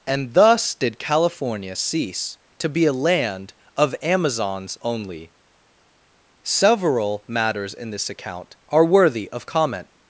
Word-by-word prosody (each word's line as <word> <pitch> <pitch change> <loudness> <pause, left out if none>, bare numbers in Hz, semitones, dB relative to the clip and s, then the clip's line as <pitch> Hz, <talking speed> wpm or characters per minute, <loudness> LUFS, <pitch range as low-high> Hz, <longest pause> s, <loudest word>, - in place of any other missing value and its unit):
And 135 -3 -3
thus 230 +1 +6
did 120 -3 -3
California 140 - -2
cease 95 - -3 0.2
to 160 - -2
be 165 +2 +1
a 150 - +3
land 130 - -1 0.2
of 150 -1 +2
Amazons 115 - -2
only. 95 -9 -7 1.1
Several 170 - +2
matters 110 -4 -2
in 115 - -11
this 100 -2 -4
account - - -12
are 155 +2 +5
worthy 165 - +4
of 120 - -10
comment. 155 -5 -2
125 Hz, 125 wpm, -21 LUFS, 105-160 Hz, 1.1 s, thus